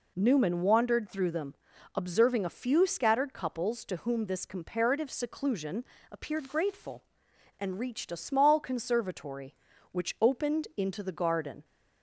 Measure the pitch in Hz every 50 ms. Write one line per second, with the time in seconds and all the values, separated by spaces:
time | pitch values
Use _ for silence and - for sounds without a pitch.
0 | _ _ _ 180 196 240 277 285 233 175 175 175 180 190 214 226 247 233 240 240
1 | 214 - - 190 185 175 156 165 147 139 - _ _ _ _ - - - _ -
2 | 180 180 170 196 233 254 247 220 190 165 - - - 240 269 330 381 359 - -
3 | - 220 220 240 277 262 _ - 190 160 _ 165 170 208 240 - - - 185 165
4 | - 233 240 226 220 165 185 - - _ - 185 165 - - 226 226 240 277 285
5 | 311 262 - - 247 233 - - - 285 240 160 147 147 165 233 247 - - -
6 | - _ - - - - 302 311 269 262 - - 359 403 - - - 139 123 123
7 | _ _ _ _ _ _ _ _ _ _ _ _ 202 190 185 190 247 254 226 -
8 | - - 170 165 - - 269 269 277 294 302 302 - - 262 240 - - 240 240
9 | 214 185 175 - - 143 135 139 135 139 _ _ _ _ _ _ _ _ - 180
10 | 175 - - _ 220 247 269 - 302 294 302 320 302 - _ - 190 196 175 -
11 | 190 185 165 - 180 165 165 165 147 143 - 143 - _ _ _ _ _ _ _